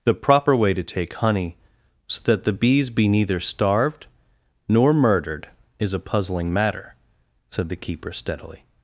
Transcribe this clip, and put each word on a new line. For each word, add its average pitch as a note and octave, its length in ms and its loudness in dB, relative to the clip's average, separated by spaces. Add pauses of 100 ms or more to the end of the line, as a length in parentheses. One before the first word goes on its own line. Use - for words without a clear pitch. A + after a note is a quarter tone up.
"The A2+ 120 2
proper C#3+ 400 4
way G#2+ 180 2
to F2+ 80 -2
take F2 320 -6
honey, G2 440 -2 (500)
so - 160 -10
that G#2+ 200 2
the G#2+ 100 0
bees B2 380 2
be A2 180 2
neither G2+ 300 2
starved G#2+ 680 -2 (640)
nor A#2+ 260 4
murdered, F#2 540 0 (300)
is G2 140 -2
a F#2+ 80 -4
puzzling F2+ 540 -2
matter," G2+ 420 -4 (540)
said E2+ 180 -4
the F2 80 -6
keeper E2+ 380 -8
steadily. - 500 -10 (200)